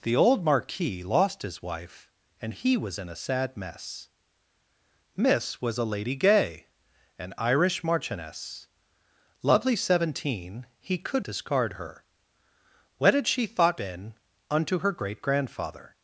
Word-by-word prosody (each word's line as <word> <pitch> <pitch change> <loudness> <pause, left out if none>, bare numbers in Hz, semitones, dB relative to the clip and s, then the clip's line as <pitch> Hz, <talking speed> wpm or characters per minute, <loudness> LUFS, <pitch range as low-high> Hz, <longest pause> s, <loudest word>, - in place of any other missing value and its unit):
The 115 +1 +1
old 235 - +6
Marquis 145 - 0
lost 190 - +2
his 95 - -7
wife, 85 0 -10 0.3
And 110 0 -6
he 255 +1 +2
was 105 - -4
in 95 - -8
a 85 - -10
sad 130 +6 -2
mess, 95 -5 -10 1.1
Miss - - +2
was 120 -2 -2
a 120 - 0
lady 110 +4 -3
gay, 190 - +4 0.5
An 90 0 -9
Irish 145 +11 +2
Marchioness; 165 0 -4 0.8
Lovely 260 -2 +4
seventeen, 140 - -1
He 185 -1 -2
could 265 +10 -3
discard - - -1
her - - -12 0.9
Wedded 285 0 +5
she 245 -3 +2
thought 175 -5 +3
been 95 +3 -8 0.3
Unto 160 +4 +1
her 200 +2 +1
great 100 - -6
grandfather. 140 -2 -3
135 Hz, 130 wpm, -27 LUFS, -, 1.1 s, old